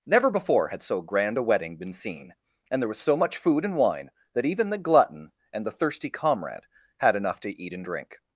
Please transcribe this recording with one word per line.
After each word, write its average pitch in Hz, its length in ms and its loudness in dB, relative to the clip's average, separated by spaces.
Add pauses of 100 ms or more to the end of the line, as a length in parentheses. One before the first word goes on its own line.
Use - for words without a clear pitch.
Never 233 260 4
before 120 400 2
had 92 120 -8
so 98 200 -2
grand 101 380 0
a 127 60 0
wedding 87 340 2
been 92 160 -10
seen, 73 420 -12 (360)
and 131 100 0
there 117 80 -2
was 107 100 -6
so 147 180 2
much 175 200 -2
food 160 280 2
and 196 100 -4
wine 82 360 0 (240)
that 123 100 0
even 196 240 0
the 208 80 -4
glutton 139 540 4 (220)
and 107 120 -6
the 107 60 -4
thirsty - 380 -4
comrade 85 560 -4 (340)
had 113 160 4
enough 101 260 -2
to 98 200 -8
eat 90 120 -10
and 92 100 -10
drink. 85 340 -10 (180)